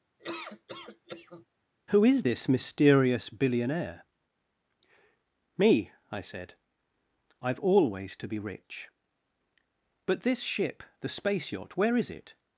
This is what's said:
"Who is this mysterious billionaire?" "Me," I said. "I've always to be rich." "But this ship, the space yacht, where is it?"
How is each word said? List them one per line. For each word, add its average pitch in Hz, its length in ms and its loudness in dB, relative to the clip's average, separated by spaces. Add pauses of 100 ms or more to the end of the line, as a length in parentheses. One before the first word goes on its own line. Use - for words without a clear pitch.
(1900)
"Who 208 160 6
is 254 200 4
this 120 260 -2
mysterious 131 800 4
billionaire?" 120 760 -2 (1500)
"Me," 160 360 4 (180)
I 104 120 -10
said. 90 320 -14 (880)
"I've 127 180 -4
always 123 560 0
to - 120 -12
be 104 100 -6
rich." - 500 -12 (1160)
"But - 160 -2
this 247 200 -2
ship, - 400 -4 (200)
the - 80 -6
space 202 420 -4
yacht, 95 240 -10
where 226 220 0
is 208 120 -2
it?" - 260 -16 (220)